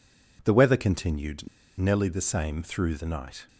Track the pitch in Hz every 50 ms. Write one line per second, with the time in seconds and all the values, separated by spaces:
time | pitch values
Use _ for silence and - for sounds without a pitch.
0 | _ _ _ _ _ _ _ - - - 104 117 135 123 131 127 - 104 90 -
1 | - 90 78 73 73 76 73 69 - - _ _ _ _ _ - 92 98 101 104
2 | 101 95 85 95 90 - - 92 78 78 73 80 82 - - - 92 82 78 71
3 | 80 80 82 73 65 67 - - - _ _